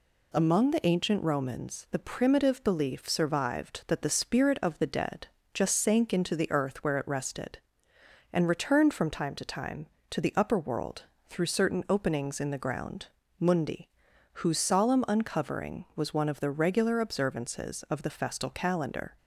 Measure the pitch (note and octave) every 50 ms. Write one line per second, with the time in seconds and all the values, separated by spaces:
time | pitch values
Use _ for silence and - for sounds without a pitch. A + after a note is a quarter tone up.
0 | _ _ _ _ _ _ - D3 E3 D#3+ E3 F#3+ B3 C#4+ D4 - - E3+ E3+ F3
1 | - - G#3 F#3+ - D#3+ D3 C#3+ C3 B2+ B2 C#3+ E3+ - - - - _ - F3
2 | - - - - B3 C4 C#4 C#4+ C#4 C4+ B3+ - _ G#3+ F#3 D#3 D3 C3 C3 -
3 | - - - - E3 C3+ D#3 D3 C3+ B2 - D2+ - - - - - - E3 -
4 | - D3+ - - - _ - B3 C4+ C#4+ C#4 - - F3 D#3+ - D#3+ D3 - -
5 | - - - - - - _ _ _ _ _ - G3 - - - - G#3+ G#3 A3+
6 | A#3 - - F#3 F3+ - F3 D3+ E3 - - C#3+ C3 C3+ - - - D3+ C#3 C#3
7 | - - C#3 C3 - - - - - - - - _ _ _ _ _ _ _ _
8 | - - - - _ _ - F3 F3 E3+ E3+ - - - C#4 D4 D#4 D4+ - -
9 | E3 D#3 - - D3+ C#3 - - - - - C#3+ - - - D3 E3 _ _ _
10 | _ _ - - D3 - - - G#3 - A3+ F#3 D3+ - A#2+ G#2 C#2+ A#1+ - -
11 | - _ _ _ _ _ - - F3 - - - G3 F3 - F#3 - - F#3+ G#3
12 | - F#3+ D#3 C#3+ C#3 C#3 - - C#3+ C#3+ C#3+ C3+ - C3 B2 - - - - -
13 | - - _ _ _ _ _ _ E3+ F3 F3+ E3+ D#3 - - - - _ _ _
14 | _ _ _ _ _ _ _ - - E3+ D#3 - - - G3 F#3 G#3+ A#3+ C4 C4
15 | A#3+ - G#3 A3 A3 - - D#3+ C#3+ - C#3+ - - D2 - - F#3 _ _ -
16 | D3+ D3 - D3+ D3+ D3+ C#3+ - - C#3+ C#3 D#3 D#3 F3+ F#3 A3+ A3+ A3+ A#3 A#3
17 | A3+ A3 - - C3+ C3+ E3 A#2+ A#2+ - - - - - - - - _ D#3 C#3+
18 | - D3+ - - - B2 - - - - - - - F3+ F#3 E3+ D3 - - -
19 | - - - _ _